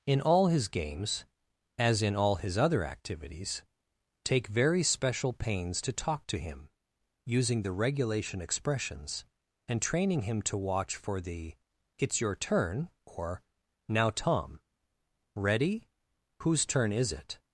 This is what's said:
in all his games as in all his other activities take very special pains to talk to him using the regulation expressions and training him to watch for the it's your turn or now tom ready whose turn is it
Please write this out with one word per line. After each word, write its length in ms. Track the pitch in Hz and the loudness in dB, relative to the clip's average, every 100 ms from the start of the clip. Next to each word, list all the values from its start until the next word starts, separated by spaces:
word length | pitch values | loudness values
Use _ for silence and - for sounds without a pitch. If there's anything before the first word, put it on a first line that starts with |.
| - | 2
in 120 | 135 | 2
all 280 | 151 175 190 | 4 6 6
his 200 | 165 110 | 2 0
games 580 | - 76 76 104 - - _ _ _ _ - | -4 -4 -6 -6 -6 -8 _ _ _ _ 0
as 240 | 117 110 | 2 4
in 140 | 104 | 2
all 200 | 101 101 | 4 2
his 220 | 98 104 90 | 2 0 2
other 260 | 156 139 | 2 2
activities 800 | 71 71 - 78 71 78 95 - _ _ _ _ _ _ | -2 -8 -8 -8 -8 -10 -8 -10 _ _ _ _ _ _
take 220 | - 131 - | 0 0 2
very 340 | 104 143 180 | 2 4 4
special 500 | 151 - 131 - 131 | 2 0 -2 0 -2
pains 480 | 117 113 98 87 87 | -2 -2 0 -2 -2
to 120 | - | -4
talk 320 | - - 151 - | -4 -2 -4 -4
to 120 | 87 | -6
him 300 | 82 69 76 _ _ _ _ _ - | -6 -10 -16 _ _ _ _ _ -2
using 380 | 120 120 117 | 0 2 0
the 80 | 98 | -2
regulation 680 | 90 117 139 117 107 - 98 | 0 0 0 0 -2 -4 -8
expressions 880 | 85 - - 135 - 71 71 - - _ _ _ - | -6 -4 -2 -2 -4 -8 -10 -10 -12 _ _ _ -4
and 140 | 120 | -2
training 400 | - 165 196 165 | 0 0 2 0
him 200 | 104 110 | 0 -2
to 140 | - 104 | -2 -2
watch 380 | 95 95 92 - | 0 0 -2 -6
for 240 | - 95 | -4 -4
the 360 | 90 85 82 - _ _ _ - | -4 -8 -10 -14 _ _ _ -4
it's 240 | 139 - | -2 0
your 120 | 110 | -2
turn 580 | 92 - 208 87 104 170 _ - | -2 0 2 2 -2 -6 _ -16
or 380 | - 85 92 _ _ _ _ - | -8 -6 -6 _ _ _ _ -2
now 200 | 110 113 | 2 2
tom 520 | - - 135 - - _ _ _ _ _ _ _ - | 2 2 2 0 -14 _ _ _ _ _ _ _ 0
ready 540 | 98 110 156 220 _ _ _ _ _ _ | 2 4 2 -2 _ _ _ _ _ _
whose 280 | 165 160 - | 2 2 2
turn 280 | 139 110 | 2 2
is 180 | 107 127 | 2 0
it 280 | 69 - - _ | -4 -12 -18 _